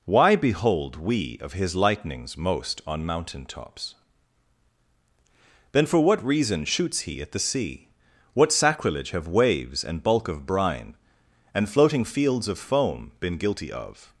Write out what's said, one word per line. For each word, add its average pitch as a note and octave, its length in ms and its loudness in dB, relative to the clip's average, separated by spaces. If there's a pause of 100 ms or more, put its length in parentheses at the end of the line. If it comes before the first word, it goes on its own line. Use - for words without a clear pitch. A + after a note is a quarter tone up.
Why D3 300 6
behold F#2 600 0
we D#2 460 -2
of D2 120 -10
his F2+ 220 -2
lightnings F#2 600 0
most E2 520 -4
on D#2 180 -4
mountain E2 400 -8
tops? - 480 -14 (1800)
Then D3 120 4
for E3+ 140 4
what E3 260 4
reason A#2 400 2
shoots - 360 -2
he C#2+ 200 -8
at - 120 -10
the G2+ 60 -4
sea? F#2+ 500 -6 (440)
What D3+ 180 6
sacrilege F#2+ 600 0
have E2 160 -4
waves E2 560 2
and D#2+ 200 -6
bulk A2+ 240 2
of D2 180 -8
brine D2+ 500 -2 (580)
And G#2 160 0
floating C#3+ 340 6
fields B2+ 440 0
of G2 100 -4
foam D2+ 600 -2
been F2 180 -4
guilty G2 340 -4
of? G#1 380 -12 (100)